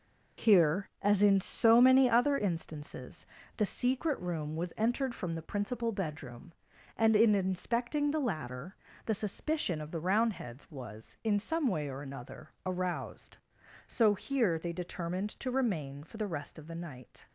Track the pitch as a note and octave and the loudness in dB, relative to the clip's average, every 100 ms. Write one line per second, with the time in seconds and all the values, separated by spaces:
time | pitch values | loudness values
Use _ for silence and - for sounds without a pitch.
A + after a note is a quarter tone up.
0 | _ _ _ - A3+ F#3+ D#3 F3+ - _ | _ _ _ -2 6 6 6 0 -6 _
1 | G3+ G3+ G3+ G3 - - A3+ A#3 B3+ C4 | 2 6 6 4 0 2 6 8 8 6
2 | C4 A#3 B3 C#4 G3+ E3 - D3+ C#3+ C#3 | 6 4 2 0 0 -2 -6 -8 -8 -8
3 | B2+ - - - - - G#3 - B3 C4+ | -10 -12 -16 -20 -20 -2 -2 2 0 2
4 | D#4+ - F3+ E3 D3+ D#3 F3+ - A3+ - | 0 -2 -2 -2 -2 -2 -4 0 0 2
5 | C4+ - E3+ E3 - G3+ G3+ B3 A#3 G3+ | -2 -2 -4 -4 -2 -4 -2 -2 -2 -2
6 | D#3+ D3 B2+ B2 E3 _ _ _ - - | -4 -4 -10 -10 -14 _ _ _ -20 0
7 | A3+ G#3+ A3+ G3+ F#3 F#3 - A#3 - D4 | 2 4 4 4 0 -4 -2 -2 0 0
8 | D4 D4+ C4 D#3 B2+ B2+ D#3 - - - | 0 0 0 -2 -6 -6 -8 -14 -20 -10
9 | - G#3+ G#3 - - D#4 - D#3 D#3 E3 | -4 -2 -2 -4 -2 -2 0 -4 -4 -4
10 | E3+ G#3 A#3 F3+ B2+ A#2+ - C#3+ A2+ G#2+ | 0 2 2 -2 -8 -10 -10 -8 -8 -10
11 | - - A3+ G#3 - D#4+ C#4+ E3+ D3 C3+ | -14 -6 0 0 0 0 2 0 -2 -4
12 | C#3 C#3 B2+ - C#3+ _ F#3 F3+ F3+ D3+ | -6 -8 -8 -10 -12 _ -6 -2 -2 -2
13 | A2 - - - _ _ - - - - | -6 -10 -16 -18 _ _ -20 -20 -16 2
14 | A3 G3+ - C4+ G#3 E3 E3+ E3+ F3 - | 2 2 -2 0 2 0 -4 -4 -6 -6
15 | E3+ F#3 G#3 - C4 B3+ B3 E3 C3+ C#3 | -4 -2 -4 -4 -4 0 0 0 -4 -10
16 | D3+ G#3 G#3 D#3 C#3 - D3+ E3 E3+ B2+ | -10 -6 -4 -4 -6 -12 -8 -6 -6 -10
17 | - - - | -14 -18 -18